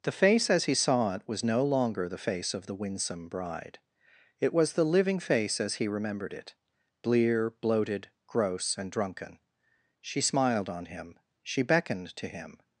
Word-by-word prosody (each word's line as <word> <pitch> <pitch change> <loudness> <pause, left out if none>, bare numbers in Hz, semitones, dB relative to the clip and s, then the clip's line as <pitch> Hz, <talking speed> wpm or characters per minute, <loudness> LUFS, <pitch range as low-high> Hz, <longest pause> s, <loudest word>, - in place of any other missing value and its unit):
The - - -1
face 225 +5 +5
as 180 -4 +4
he 145 - +2
saw 125 -6 +3
it 95 - -9
was 110 -4 -4
no 115 +2 +2
longer 125 -10 0
the - - -8
face 90 -1 -3
of 95 -2 -7
the 100 - -8
winsome 95 -4 -5
bride. 85 -2 -8 0.6
It - - +1
was 160 -2 +3
the 170 - +3
living 190 +4 +3
face 110 -11 +1
as 100 - -1
he 115 - -2
remembered 105 -1 -5
it - - -13 0.5
blear, 115 -1 +3
bloated, 110 -3 -1 0.2
gross, 90 0 0
and 95 -1 -7
drunken. 95 -2 -5 0.6
She 140 - -4
smiled 125 -9 +2
on 85 0 -8
him, 85 0 -14 0.2
she 135 - -1
beckoned 130 - +1
to - - -8
him. - - -13
110 Hz, 175 wpm, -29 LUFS, 95-135 Hz, 0.6 s, face